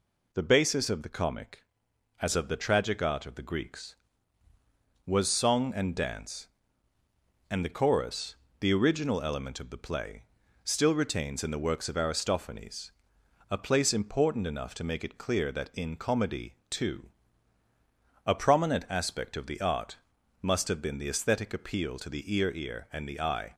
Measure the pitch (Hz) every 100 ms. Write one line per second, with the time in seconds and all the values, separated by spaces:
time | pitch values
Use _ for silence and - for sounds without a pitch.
0 | _ _ _ - 82 131 151 143 120 90
1 | 78 - 82 58 - - _ _ _ _
2 | _ _ 90 85 71 80 - 104 104 101
3 | 82 71 - 64 65 80 - - - -
4 | _ _ _ _ _ _ _ _ _ _
5 | - 95 95 - 117 123 131 101 95 85
6 | 69 53 52 - - _ _ _ _ _
7 | _ _ _ _ _ 98 85 - 139 104
8 | 60 - - - _ _ 98 98 135 156
9 | 147 92 76 71 65 67 64 67 - 78
10 | 52 53 _ _ _ _ - - 151 156
11 | 147 95 71 69 80 76 80 80 - 82
12 | 80 78 - 92 - 55 55 - - _
13 | _ _ _ _ _ 98 - 135 139 113
14 | 104 131 156 123 87 73 65 - 82 80
15 | - - - 117 73 69 - - 82 80
16 | - 123 95 69 58 _ _ - 110 64
17 | - _ _ _ _ _ _ _ _ _
18 | _ _ - 95 - 151 165 110 - 92
19 | - - - 78 69 73 95 67 55 -
20 | _ _ _ _ 92 90 - 82 73 69
21 | 71 - - 110 107 - - 101 76 64
22 | - 71 87 101 95 82 67 58 - 78
23 | 71 69 80 62 53